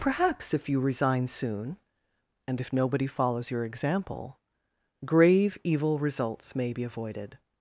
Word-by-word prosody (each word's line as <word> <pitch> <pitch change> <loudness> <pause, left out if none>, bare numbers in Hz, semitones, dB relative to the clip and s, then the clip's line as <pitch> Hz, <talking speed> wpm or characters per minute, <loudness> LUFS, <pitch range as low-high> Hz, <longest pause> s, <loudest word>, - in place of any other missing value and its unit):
"Perhaps 325 +5 +1
if 150 -1 -1
you 140 -1 +1
resign 130 -1 +1
soon, 125 - -3 0.7
and 130 -1 -3
if 130 +1 -7
nobody 130 +1 +1
follows 125 -3 -1
your 120 -2 -2
example, 140 - -4 0.7
grave 180 +7 +6
evil 155 -2 +1
results 135 -5 -4
may 125 -2 -2
be 120 +1 -5
avoided." 110 -3 -9
130 Hz, 135 wpm, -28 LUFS, 120-150 Hz, 0.7 s, grave